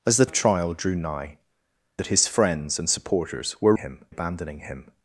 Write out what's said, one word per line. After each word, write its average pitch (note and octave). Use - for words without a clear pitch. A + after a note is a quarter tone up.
As A#2+
the C3
of -
trial F2
drew F2+
nigh, D#2
That -
his -
friends E2
and E2
supporters -
were G#2+
him C2
abandoning E2+
him. C2+